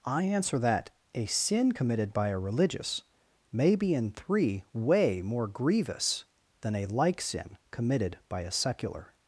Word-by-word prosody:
I 145 +8 0
answer 190 -5 +1
that, 120 -2 +1 0.2
A 120 -3 -3
sin 240 - +3
committed 115 - -1
by 105 0 +1
a 95 -2 -2
religious 115 - 0 0.5
may 155 - +5
be 200 -4 +1
in 115 -8 -1
three 105 - 0
way 115 - +3
more 115 +4 -2
grievous 160 - +1 0.4
than 110 -2 -3
a 100 -1 -2
like 155 - +1
sin 90 +3 -5
committed 120 -8 -1
by 90 - -5
a 85 +1 -8
secular. - - -2
120 Hz, 155 wpm, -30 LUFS, -, 0.5 s, may